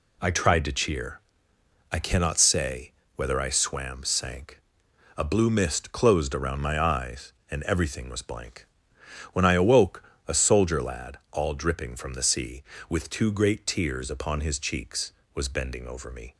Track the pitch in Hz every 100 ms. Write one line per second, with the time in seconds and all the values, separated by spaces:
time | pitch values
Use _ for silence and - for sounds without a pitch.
0 | _ _ 92 85 - 85 76 - - 67
1 | 62 - _ _ _ _ _ _ _ 85
2 | - 92 85 - - 90 65 64 - _
3 | _ - 67 65 67 - - 69 65 65
4 | 67 - 64 65 65 - _ _ _ _
5 | _ - 73 101 113 110 85 - - -
6 | 120 90 71 71 65 69 71 76 82 67
7 | 62 62 - _ _ 73 - 90 87 -
8 | 62 62 - 58 58 - _ _ _ _
9 | - - - - 92 90 95 131 92 -
10 | - _ - - - 104 90 76 64 62
11 | 62 71 _ - 76 71 80 78 62 62
12 | 67 64 - 65 60 64 - - - 82
13 | - - 110 98 104 104 - - 78 64
14 | 64 67 78 73 78 73 - 67 - -
15 | - _ _ - 69 65 64 62 62 64
16 | 62 60 57